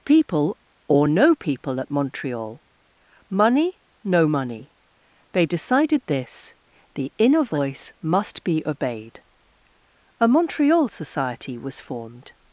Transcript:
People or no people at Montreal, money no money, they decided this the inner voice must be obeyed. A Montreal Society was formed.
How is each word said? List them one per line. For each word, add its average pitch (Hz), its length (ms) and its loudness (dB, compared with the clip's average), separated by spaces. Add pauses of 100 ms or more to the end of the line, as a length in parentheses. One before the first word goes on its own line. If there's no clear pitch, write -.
People 190 520 2 (300)
or 143 200 6
no 208 280 4
people 135 460 -4
at 131 100 -8
Montreal, 131 720 -6 (680)
money 240 520 2 (220)
no 175 240 2
money, 131 460 -4 (600)
they 175 120 4
decided 277 640 0
this - 480 -6 (400)
the - 240 -6
inner 277 240 4
voice 139 580 -4
must 180 420 -2
be 160 220 -2
obeyed. 117 560 -8 (1000)
A 233 80 4
Montreal 302 600 2
Society 131 680 -6
was 131 220 -8
formed. 120 540 -12 (200)